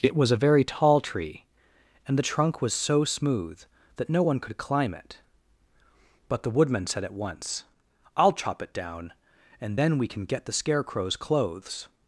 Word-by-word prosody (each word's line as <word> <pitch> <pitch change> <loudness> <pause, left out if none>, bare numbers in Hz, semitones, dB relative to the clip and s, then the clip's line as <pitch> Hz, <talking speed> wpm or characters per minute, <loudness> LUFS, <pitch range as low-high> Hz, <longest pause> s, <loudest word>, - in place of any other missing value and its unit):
It 130 - +4
was 135 -5 +4
a - - +7
very 145 +4 +6
tall 150 +1 +5
tree, 80 - -8 0.6
and 135 - +1
the 145 - +2
trunk 150 +4 +1
was 120 -5 0
so 150 0 +3
smooth 130 - -2 0.3
that - - -5
no 175 +3 +3
one 155 -6 +2
could 110 -1 -11
climb 140 -2 -1
it; - - -18 1.1
but - - -3
the - - -3
Woodman 125 - +2
said 100 +2 -2
at 100 - -8
once, 100 -5 -6 0.5
"I'll - - +8
chop - - -5
it - - -16
down, 85 -1 -9 0.5
and 105 -1 -7
then 150 +4 +3
we 120 -4 0
can 105 -2 -9
get 95 - -5
the - - -9
Scarecrow's 145 - -1
clothes." 130 - -3
130 Hz, 180 wpm, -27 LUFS, 100-150 Hz, 1.1 s, I'll